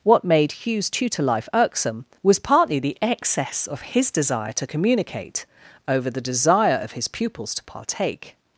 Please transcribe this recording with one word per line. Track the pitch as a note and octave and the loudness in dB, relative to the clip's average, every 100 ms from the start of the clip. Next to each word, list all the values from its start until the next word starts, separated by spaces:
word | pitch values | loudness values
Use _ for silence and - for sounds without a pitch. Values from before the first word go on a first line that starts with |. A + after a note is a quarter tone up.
What | G3+ A3+ | 6 4
made | F3+ D#3+ D3+ | 6 4 4
Hugh's | - A#3 A3 - | -2 -4 -4 -4
tutor | - B3 - | -4 -4 0
life | C3+ A2+ - | 0 0 0
irksome, | A#3 A#3+ - B2 A2+ - _ | 0 0 0 -4 -6 -14 _
was | F#3+ G3 | 2 2
partly | - C#4+ D#4+ C#3+ | 4 2 4 0
the | C#3 - | -2 -2
excess | A3 A#3+ - - C3+ - - | -2 -2 -2 -2 -4 -6 -8
of | C#3+ | -10
his | - A#3+ C4 | -2 0 0
desire | E3+ C3+ A#2+ G#2+ | 0 0 -2 -4
to | - C3+ | -6 -6
communicate, | D3+ G3+ B3 - A2+ - - - _ - - - | 0 2 2 0 -8 -8 -12 -12 _ -20 -12 -2
over | C3+ B2+ | 0 0
the | B2 | -4
desire | B2+ B2 D#3 F#3+ G#3 B2+ | -4 0 4 4 4 0
of | A2+ | -4
his | B2+ A2+ | -8 -10
pupils | - A3+ - G#2 | -4 -6 -4 -8
to | - | -10
partake. | - - B2+ - F3 - - _ _ | -10 -12 -10 -4 -4 -4 -16 _ _